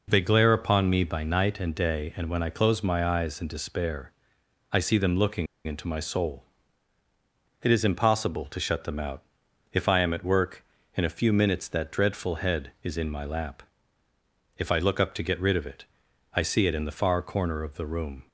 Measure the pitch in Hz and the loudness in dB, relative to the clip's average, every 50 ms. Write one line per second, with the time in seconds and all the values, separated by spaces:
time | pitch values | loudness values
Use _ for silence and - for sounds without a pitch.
0 | _ - 104 98 90 107 107 110 110 113 113 110 - - 104 98 95 92 92 92 | _ 4 2 2 4 6 6 6 8 6 6 4 4 4 4 4 4 4 4 2
1 | 92 80 85 78 78 78 85 92 95 104 101 - 95 80 78 92 90 82 80 76 | 2 0 -2 -4 -2 0 0 2 2 0 0 -2 -4 -4 -2 0 0 0 0 -2
2 | 76 80 - - 85 80 87 85 82 82 - - 110 113 113 101 104 95 87 85 | -4 -6 -6 -6 -4 -2 -2 -2 -2 -4 0 2 2 2 2 2 0 0 0 0
3 | 85 87 87 85 85 80 76 - - 78 - - - - _ 92 87 82 78 69 | 0 0 0 0 -2 -4 -6 -8 -8 -8 -8 -8 -10 -6 _ -4 -2 -2 -4 -6
4 | 67 - _ _ _ _ _ _ _ _ _ _ _ _ - 98 90 - 113 104 | -10 -16 _ _ _ _ _ _ _ _ _ _ _ _ 0 0 2 2 2 2
5 | 98 90 90 92 104 101 - - 80 - _ _ _ 80 76 73 - 82 80 80 | 2 2 2 2 2 0 0 -4 -6 -6 _ _ _ -6 -6 -6 -4 -4 -4 -4
6 | 78 - - 98 87 78 67 64 - _ _ _ _ _ _ _ _ _ _ _ | -4 -4 -2 -2 -2 -2 -4 -10 -18 _ _ _ _ _ _ _ _ _ _ _
7 | _ _ _ _ _ _ _ _ _ _ _ _ - 120 117 107 110 101 90 - | _ _ _ _ _ _ _ _ _ _ _ _ 4 4 4 6 4 2 2 4
8 | 117 110 110 - - 95 80 80 76 - - 92 - - 85 80 - 82 78 76 | 4 4 4 2 0 -4 -4 -4 -8 -6 -8 -6 -2 -2 -2 -2 -2 -6 -6 -4
9 | 76 73 67 69 _ _ _ _ _ _ _ _ _ _ - 95 - - 95 90 | -6 -6 -8 -10 _ _ _ _ _ _ _ _ _ _ -4 0 2 2 2 2
10 | 90 85 85 85 - 92 95 95 90 - - - _ _ _ _ _ _ _ - | 2 0 -2 -4 0 2 2 2 2 0 -6 -20 _ _ _ _ _ _ _ -2
11 | 87 80 - - 117 110 104 101 104 101 92 82 - - - 82 78 76 - - | -2 -2 -2 0 2 2 4 4 4 2 2 -2 -4 -4 -4 -4 -4 -2 0 0
12 | 101 101 - - - 92 82 80 92 92 87 78 71 - _ _ - 92 78 82 | 0 0 0 -2 -6 -6 -4 -2 -2 -2 -2 -2 -4 -10 _ _ -8 -6 -4 -4
13 | 80 78 73 73 73 71 76 82 80 73 73 - - _ _ _ _ _ _ _ | -4 -4 -4 -6 -6 -6 -4 -4 -6 -6 -10 -16 -20 _ _ _ _ _ _ _
14 | _ _ _ _ _ _ _ _ _ _ _ - 87 - 90 82 85 98 95 - | _ _ _ _ _ _ _ _ _ _ _ -8 -2 0 0 2 2 0 2 2
15 | 98 - - - 82 90 92 82 92 98 95 87 73 69 - - - _ _ _ | -2 -2 -2 -6 -4 -4 -2 0 0 0 0 0 -2 -6 -14 -14 -20 _ _ _
16 | _ _ _ _ _ _ - 92 85 - - 110 98 87 78 76 76 76 - - | _ _ _ _ _ _ -2 -2 -2 0 0 2 2 2 0 -2 -4 -6 -4 -2
17 | 101 92 90 87 85 - - 101 90 85 80 78 78 76 - - 80 76 82 85 | 0 0 0 0 -2 -4 -4 -2 -2 -2 -4 -4 -6 -8 -6 -8 -6 -4 -4 -4
18 | 80 73 67 65 - _ | -4 -6 -8 -12 -16 _